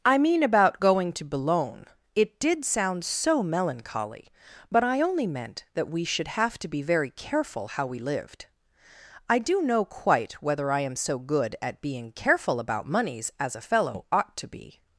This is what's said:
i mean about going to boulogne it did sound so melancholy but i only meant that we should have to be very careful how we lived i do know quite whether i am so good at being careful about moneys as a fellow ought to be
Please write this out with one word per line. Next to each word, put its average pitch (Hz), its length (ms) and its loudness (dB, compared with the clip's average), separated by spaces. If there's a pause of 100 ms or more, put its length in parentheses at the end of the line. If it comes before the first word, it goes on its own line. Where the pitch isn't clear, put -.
i 262 140 6
mean 320 240 4
about 214 400 6
going 190 340 4
to 156 120 -10
boulogne 143 600 -2 (300)
it 214 240 2
did 320 240 0
sound 185 400 -2
so 311 400 0
melancholy 123 840 -4 (440)
but 226 100 4
i 262 200 0
only 339 240 0
meant 127 480 -6
that 160 160 -2
we 165 160 -2
should 156 220 -4
have 226 320 -2
to 175 80 -6
be 147 140 -4
very 151 280 2
careful - 580 -4
how 135 180 -4
we 123 120 -6
lived 123 480 -6 (840)
i 240 100 4
do 349 240 2
know 233 220 2
quite - 580 0
whether 143 300 0
i 139 80 2
am 131 160 -4
so 143 220 -2
good 127 420 -2
at - 220 -6
being 123 300 -8
careful 220 480 0
about 113 280 -4
moneys 147 500 -2
as 135 180 -4
a 117 60 -12
fellow 156 500 0
ought 196 260 0
to - 100 -12
be - 320 -18 (180)